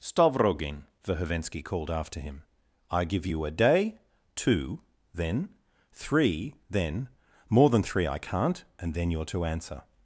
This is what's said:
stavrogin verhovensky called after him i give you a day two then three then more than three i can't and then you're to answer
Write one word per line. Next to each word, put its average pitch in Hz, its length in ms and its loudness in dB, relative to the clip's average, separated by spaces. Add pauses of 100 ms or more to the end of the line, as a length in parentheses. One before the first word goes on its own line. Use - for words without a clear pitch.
stavrogin 90 840 2 (180)
verhovensky 82 600 -2
called 82 280 -4
after 80 280 -4
him 71 240 -12 (460)
i 87 160 0
give 85 200 -2
you 80 200 -2
a 76 60 -4
day 165 480 2 (360)
two 90 460 0 (320)
then 87 400 -4 (380)
three 123 640 -2 (140)
then 95 400 -2 (400)
more 131 200 6
than 113 140 4
three 90 240 0
i 71 100 -2
can't 120 460 -2 (160)
and 82 160 -6
then 85 160 -2
you're 80 140 -2
to 87 200 -4
answer 80 380 -6 (220)